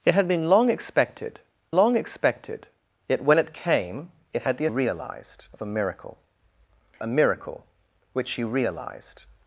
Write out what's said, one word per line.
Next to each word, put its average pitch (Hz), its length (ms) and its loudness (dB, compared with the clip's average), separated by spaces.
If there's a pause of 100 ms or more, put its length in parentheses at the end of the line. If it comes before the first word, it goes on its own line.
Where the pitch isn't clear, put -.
It 170 100 4
had 185 120 4
been 165 220 0
long 226 200 6
expected - 720 -2 (340)
long 226 200 4
expected, - 720 -4 (400)
yet 131 140 0
when 147 160 6
it 156 140 0
came 127 560 -2 (240)
it - 100 -2
had 131 160 -2
the 156 80 0
realized 110 880 -4
of - 80 -18
a 110 40 -6
miracle. 104 540 -4 (840)
A 113 60 -6
miracle 117 580 0 (480)
which 127 160 -4
she - 140 -6
realized. 113 800 -4 (240)